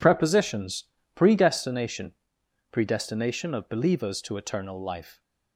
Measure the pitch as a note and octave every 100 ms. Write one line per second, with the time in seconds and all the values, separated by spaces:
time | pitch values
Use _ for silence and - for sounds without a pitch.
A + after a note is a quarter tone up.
0 | E3 F#3 D#3+ G#3 - - F#2+ - - _
1 | _ - F#3+ G#3 F3 - - B2 A#2 -
2 | F#2+ _ _ _ _ _ _ A#2+ G#2+ A2
3 | - A2 A#2 - F3 B2+ - A2 D#3+ F3+
4 | G#2 F#2+ - G2+ - G#2 F#2+ F#2+ F#2+ F2
5 | - - _ _ _